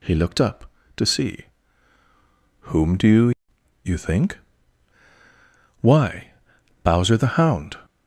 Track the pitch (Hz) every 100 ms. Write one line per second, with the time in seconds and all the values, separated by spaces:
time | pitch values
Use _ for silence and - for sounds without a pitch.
0 | - 82 85 - 123 - - _ _ -
1 | 107 - 123 - - _ _ _ _ _
2 | _ _ _ _ _ _ - 82 80 92
3 | 110 110 120 120 _ _ _ _ - 87
4 | - 87 190 - _ _ _ _ _ _
5 | _ _ _ _ _ _ _ _ 117 151
6 | 110 - - _ _ _ _ _ 87 85
7 | 90 113 135 - 165 92 76 - _ _